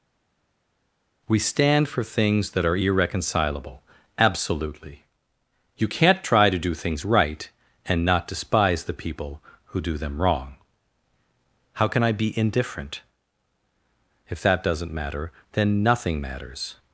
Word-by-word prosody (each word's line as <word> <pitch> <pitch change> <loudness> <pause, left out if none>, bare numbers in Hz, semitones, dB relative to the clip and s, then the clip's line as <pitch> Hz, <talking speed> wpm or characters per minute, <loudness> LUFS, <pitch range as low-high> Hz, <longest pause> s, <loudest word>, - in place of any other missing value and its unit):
We 110 -1 +3
stand 145 +5 +3
for 125 -4 -3
things 105 -3 +1
that 95 -4 -1
are 85 +1 +2
irreconcilable, 90 -7 -1 0.3
absolutely. 75 -2 -1 0.7
You 110 - 0
can't 185 - +4
try 105 -3 +6
to 90 - -1
do 85 0 -2
things 80 0 -5
right 100 -8 +1 0.4
and 85 -2 0
not 90 -1 +2
despise - - +1
the - - -6
people 75 +2 -9 0.2
who - - -5
do 80 -3 -4
them 75 +2 -6
wrong. 70 -7 0 1.2
How 110 - +2
can 120 0 +1
I 115 - +3
be 110 +1 -3
indifferent? 110 - -2 1.3
If - - -8
that - - +3
doesn't 85 -1 -3
matter, 75 +1 -6 0.2
then 105 -1 +1
nothing 115 -11 +1
matters. 65 -1 -9
90 Hz, 130 wpm, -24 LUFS, 75-110 Hz, 1.3 s, try